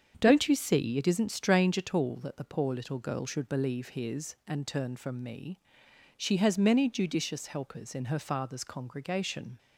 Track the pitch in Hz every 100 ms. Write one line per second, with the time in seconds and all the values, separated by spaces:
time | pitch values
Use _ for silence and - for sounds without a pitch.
0 | _ - 226 294 - 277 - 151 117 127
1 | 156 180 214 - - 185 185 185 - 180
2 | 127 123 131 - - - 139 127 - 135
3 | 135 127 131 151 131 139 135 123 123 135
4 | 117 127 156 - - 147 139 143 127 123
5 | 135 123 123 110 - 185 _ _ - -
6 | - _ - 190 214 190 202 247 277 -
7 | 180 165 - 151 - 151 135 - 113 135
8 | 123 151 - 135 131 127 - 139 123 139
9 | 139 185 185 - 123 127 _